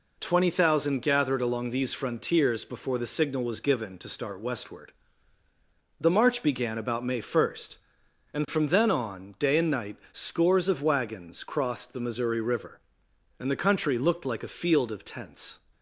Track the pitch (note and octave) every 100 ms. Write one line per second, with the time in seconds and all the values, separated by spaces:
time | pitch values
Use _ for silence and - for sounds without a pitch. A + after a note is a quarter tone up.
0 | _ _ - F3 F3+ E3+ E3 D3+ C#3+ C3+
1 | D3 C#3+ C3 C3+ B2 A#2+ B2 B2+ C3 -
2 | C3 A#2 - E3+ C3+ A2+ - A#2+ C3+ B2
3 | A#2 - D3 C3 A#2+ G#2+ C#3+ B2 G#2 F#2
4 | - - A2 G2 A#2 B2 - D#2+ D2 _
5 | _ _ _ _ _ _ _ _ _ _
6 | E3 F#3 B3 B3 D3+ B2+ A#2 A2 A2 A#2
7 | B2 B2 - E3 C#3 - - - _ _
8 | _ _ _ D3 D3+ D#3 D3 F#3 A3+ D3+
9 | A2 F#2 G2 G2 C#3+ D3+ E3 C3+ G#2 G#2
10 | - - - - E3+ F#3 F3+ D3+ D3+ C#3+
11 | A2+ G#2 E2+ E2 - D3+ C3 A#2 - B2+
12 | A#2+ A2+ A#2 A#2 A2+ A#2 - - _ _
13 | _ _ _ _ C3 C3+ F#3+ G3 D3+ A#2+
14 | D3 F3 C3+ A2+ A2+ - F3 D3+ A#2 G#2
15 | - - F2+ C#2+ - - _ _